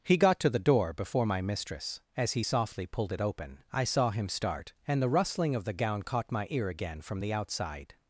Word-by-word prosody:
He 180 Hz, -, +6 dB
got 190 Hz, -1 st, +7 dB
to 150 Hz, -, +5 dB
the -, -, 0 dB
door 115 Hz, -, +5 dB
before 115 Hz, +6 st, 0 dB
my 95 Hz, -2 st, 0 dB
mistress. 100 Hz, +2 st, -4 dB, 0.2 s
As -, -, +2 dB
he 115 Hz, -, 0 dB
softly 110 Hz, -5 st, 0 dB
pulled 110 Hz, 0 st, -4 dB
it -, -, -4 dB
open, 80 Hz, -10 st, -4 dB
I 130 Hz, -, +1 dB
saw 125 Hz, -1 st, +3 dB
him 105 Hz, -2 st, -3 dB
start, -, -, -3 dB
and 140 Hz, -2 st, +2 dB
the 130 Hz, -, +3 dB
rustling 170 Hz, -2 st, +2 dB
of 110 Hz, -6 st, -3 dB
the 105 Hz, -, -3 dB
gown 105 Hz, 0 st, -1 dB
caught 120 Hz, 0 st, -3 dB
my 105 Hz, -4 st, -2 dB
ear 120 Hz, -9 st, 0 dB
again 80 Hz, -2 st, -6 dB
from 95 Hz, +3 st, -6 dB
the 105 Hz, +2 st, -3 dB
outside. 85 Hz, -8 st, -4 dB
105 Hz, 230 wpm, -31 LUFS, 95-130 Hz, 0.2 s, got